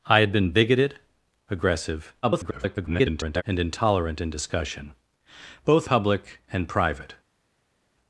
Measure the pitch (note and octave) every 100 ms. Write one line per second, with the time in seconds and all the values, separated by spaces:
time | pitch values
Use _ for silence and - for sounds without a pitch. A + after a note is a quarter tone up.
0 | - A2 G#2 G#2 F#2 G#2 A2+ B2+ C#3+ -
1 | _ _ _ _ _ F2+ F#2 E2 - D#2
2 | - _ A#2+ E3+ - - G2 - E2 E2+
3 | C3 D#2 D#2+ D#2+ F#2+ F2+ E2+ - A2 F#2+
4 | E2 D#2 E2+ D2+ - F2 D#2 - D2 -
5 | _ _ _ - - - - D#3+ D#3+ B2
6 | G2+ G2+ - - _ G2 E2+ G2+ E2+ C#2+
7 | - - _ _ _ _ _ _ _ _